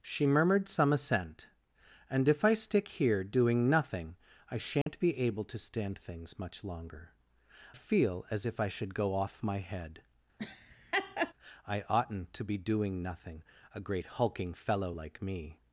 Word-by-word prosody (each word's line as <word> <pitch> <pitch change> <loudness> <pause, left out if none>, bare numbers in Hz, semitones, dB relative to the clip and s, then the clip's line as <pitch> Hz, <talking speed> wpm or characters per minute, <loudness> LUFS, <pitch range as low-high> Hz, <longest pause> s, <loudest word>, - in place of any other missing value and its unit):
She 145 - -1
murmured 175 +8 +6
some 150 -7 +4
assent. 105 - +1 0.6
"And 135 +1 +2
if 150 +3 +5
I 215 +1 +8
stick 215 -2 +2
here 115 - +2
doing 120 +4 +4
nothing 95 - +1 0.3
I - - -4
shan't 150 +1 -2
be 175 -4 +3
able 115 -5 0
to 115 +3 -8
stand 100 -2 -2
things 85 +1 -11
much 90 +1 -9
longer; 85 -4 -11 0.6
feel 90 0 +1
as 110 +2 0
if 115 0 -5
I 105 - +2
should 95 0 -5
go 100 -2 +1
off 95 +4 -3
my 100 -2 -1
head. 85 -4 -9 1.6
I 105 0 -3
oughtn't 100 -7 0
to 120 - -4
be 105 -1 -3
doing 100 -2 -1
nothing, 90 -2 -9 0.3
a - - -8
great 95 -3 -5
hulking 90 -2 0
fellow 95 0 -2
like 80 -3 -10
me." 85 -6 -7
100 Hz, 155 wpm, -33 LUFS, 90-130 Hz, 1.6 s, I